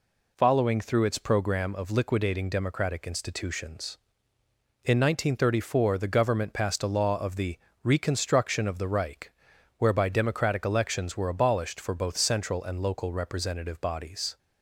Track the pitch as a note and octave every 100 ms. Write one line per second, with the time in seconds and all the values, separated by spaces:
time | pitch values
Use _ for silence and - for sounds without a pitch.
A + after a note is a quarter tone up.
0 | _ _ _ _ B2 C3+ A#2+ A2 - A#2
1 | G#2+ - - G#2+ G2+ F#2+ F#2+ G2 F#2+ A2
2 | - A2+ G#2 F#2 F#2+ F#2+ F#2+ - F#2+ E2+
3 | - F2 - - F#2 - D#2+ E2 - -
4 | _ _ _ _ _ _ _ _ - B2
5 | C3+ D#3+ D3+ B2+ B2 A2+ - C3+ A2 F#2+
6 | G2+ A#2 A2+ A2 G#2 - G#2 - G2+ G#2
7 | G2+ G2+ G2 F#2+ F#2+ E2 _ _ A#2+ C3+
8 | - C3+ - C3+ - - G#2 F2+ F#2+ G2+
9 | D#2+ - - _ _ _ _ _ A2+ G2+
10 | F#2+ G#2 A2+ - A2 G2 G2+ A2 A2+ -
11 | F2+ - F#2 F2+ B2+ G#2 E2 - - F2+
12 | F2+ - - A2+ - F2+ F2+ F2+ G2 F#2+
13 | F2+ F2+ F2 F#2 F#2 E2+ E2+ E2 F2 D#2+
14 | D#2+ F#2+ - - _ _